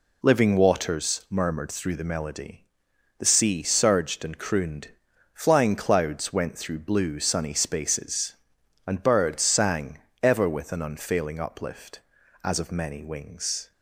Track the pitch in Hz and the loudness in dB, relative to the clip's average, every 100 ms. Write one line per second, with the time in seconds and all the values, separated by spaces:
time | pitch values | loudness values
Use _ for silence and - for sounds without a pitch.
0 | _ _ 131 117 110 95 95 87 - 80 | _ _ 4 6 6 6 6 4 -2 -4
1 | - - _ 95 87 78 69 - 92 78 | -4 -6 _ -2 -2 -2 -8 -6 -6 -4
2 | 82 82 76 73 71 - _ _ _ _ | -4 -4 -6 -10 -14 -16 _ _ _ _
3 | _ _ - - 110 87 - - 113 95 | _ _ 2 4 2 0 -2 2 4 4
4 | 80 - 80 78 - 104 85 73 - _ | 0 -8 -8 -10 -2 -2 -2 -8 -12 _
5 | _ _ _ - - 156 117 98 - 98 | _ _ _ -2 4 6 4 0 4 4
6 | 80 73 - 95 85 - - 80 80 104 | 4 -4 -4 -2 -2 -4 -8 -8 -2 0
7 | 87 73 - 92 78 73 - 82 71 - | 0 -2 -2 -2 -2 -2 -2 -2 -2 -4
8 | - - - _ _ _ _ _ - 95 | -4 -6 -6 _ _ _ _ _ -8 0
9 | 131 117 82 - - - 101 82 67 73 | 2 4 2 0 0 2 2 0 -6 -14
10 | _ _ 123 117 92 73 - 90 76 73 | _ _ 2 4 2 0 -6 -6 -6 -8
11 | - 90 76 80 82 - 67 - - - | -4 -2 -2 -6 -8 -8 -10 -10 -18 -20
12 | _ _ _ _ 92 82 82 87 80 73 | _ _ _ _ -4 -4 -4 -4 -6 -8
13 | 78 76 71 - - - - _ | -10 -10 -12 -8 -6 -6 -10 _